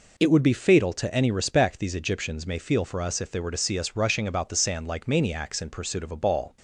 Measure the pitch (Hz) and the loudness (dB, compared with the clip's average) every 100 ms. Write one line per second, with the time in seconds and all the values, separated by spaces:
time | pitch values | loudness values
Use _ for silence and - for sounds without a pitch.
0 | _ _ 156 151 135 120 - 180 92 - | _ _ 6 6 6 2 6 6 6 -2
1 | - 127 131 98 - 147 110 - 95 87 | -2 0 2 0 0 2 2 0 -4 -4
2 | 82 95 - 78 87 85 - 131 85 92 | -4 -4 -4 -6 -6 -6 0 -2 0 -4
3 | 87 - 92 92 85 87 - 95 82 - | -4 -4 -6 -6 -6 -4 -2 -2 -4 -2
4 | 110 - 104 87 85 107 - 85 80 82 | -2 0 -2 -4 -4 -2 -2 -2 -6 -6
5 | - 151 120 80 76 - 80 - 85 90 | 0 0 0 -4 -8 -8 -8 -10 -6 -6
6 | 80 80 101 78 67 _ | -8 -2 0 0 -4 _